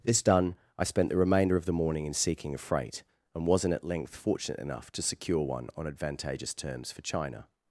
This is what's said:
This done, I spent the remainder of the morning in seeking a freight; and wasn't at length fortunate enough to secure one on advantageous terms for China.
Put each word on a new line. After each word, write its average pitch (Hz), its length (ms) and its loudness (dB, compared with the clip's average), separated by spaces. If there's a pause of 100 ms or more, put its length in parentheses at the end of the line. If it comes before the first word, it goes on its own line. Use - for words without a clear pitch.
This 120 200 4
done, 90 320 6 (220)
I - 60 0
spent 90 260 2
the - 80 2
remainder 92 380 6
of 85 100 0
the 90 80 0
morning 80 320 0
in 76 80 -4
seeking 78 420 -2
a - 20 -10
freight; 67 460 -4 (320)
and 82 100 -4
wasn't 90 280 4
at - 100 -2
length 82 320 -6
fortunate - 440 -4
enough 69 320 -8
to - 100 -8
secure 82 420 -2
one 64 340 -6
on 80 100 -6
advantageous 69 680 -6
terms 64 380 -8
for - 100 -14
China. 76 460 -6 (240)